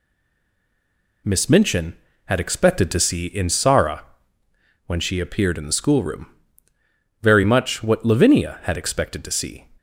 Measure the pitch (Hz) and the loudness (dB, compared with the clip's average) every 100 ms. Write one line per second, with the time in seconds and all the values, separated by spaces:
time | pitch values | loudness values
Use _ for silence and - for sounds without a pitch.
0 | _ _ _ _ _ _ _ _ _ _ | _ _ _ _ _ _ _ _ _ _
1 | _ _ 107 95 - 165 208 95 82 - | _ _ -4 -2 4 4 4 -2 -6 -12
2 | _ _ - 90 87 - 185 - 82 90 | _ _ -6 -6 -4 0 0 2 -2 0
3 | - 87 87 101 87 - 135 135 76 76 | -2 -4 -6 -4 -4 0 2 2 0 -6
4 | - _ _ _ _ _ _ _ - 87 | -14 _ _ _ _ _ _ _ -8 -6
5 | - 90 85 - 92 78 76 - - 143 | -4 -4 -4 -2 -2 -2 -6 -4 0 0
6 | 87 - - _ _ _ _ _ _ _ | -2 -10 -14 _ _ _ _ _ _ _
7 | _ _ 110 107 95 123 - - 110 110 | _ _ 4 4 6 2 0 -8 -2 0
8 | 113 110 233 277 78 - - 82 - - | 2 4 6 4 2 -8 -6 -4 -4 -6
9 | 78 80 - - 67 - _ _ | -6 -8 -8 -8 -8 -14 _ _